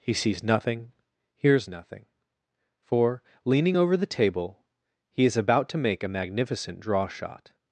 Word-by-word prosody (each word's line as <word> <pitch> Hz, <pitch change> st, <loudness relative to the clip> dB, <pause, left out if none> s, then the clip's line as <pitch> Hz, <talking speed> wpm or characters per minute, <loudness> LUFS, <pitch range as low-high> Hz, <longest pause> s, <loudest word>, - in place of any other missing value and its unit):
He 120 Hz, -, -2 dB
sees 105 Hz, -4 st, -1 dB
nothing, 115 Hz, +1 st, -1 dB, 0.4 s
hears 135 Hz, -8 st, +3 dB
nothing, 85 Hz, -2 st, -15 dB, 0.7 s
for, 120 Hz, +1 st, +1 dB, 0.2 s
leaning 150 Hz, +9 st, +3 dB
over 175 Hz, +1 st, +4 dB
the 200 Hz, -, -1 dB
table, 90 Hz, -, -2 dB, 0.5 s
he 130 Hz, -, +3 dB
is 125 Hz, -, +2 dB
about 120 Hz, +5 st, +3 dB
to 165 Hz, -, -4 dB
make 110 Hz, -, -1 dB
a -, -, -2 dB
magnificent 95 Hz, +1 st, -4 dB
draw 95 Hz, -3 st, -1 dB
shot. -, -, -13 dB
115 Hz, 150 wpm, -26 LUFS, 95-130 Hz, 0.7 s, over